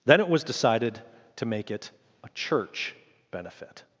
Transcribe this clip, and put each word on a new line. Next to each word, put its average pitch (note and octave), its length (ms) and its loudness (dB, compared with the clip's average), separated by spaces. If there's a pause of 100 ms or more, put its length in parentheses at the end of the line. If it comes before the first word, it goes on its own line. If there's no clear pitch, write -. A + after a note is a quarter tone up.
Then D3+ 140 8
it G3 100 0
was E3 140 2
decided A2+ 580 0 (340)
to - 100 -6
make G#2+ 240 -4
it - 220 -10 (320)
a - 100 -20
church - 640 -4 (340)
benefit. - 540 -14 (160)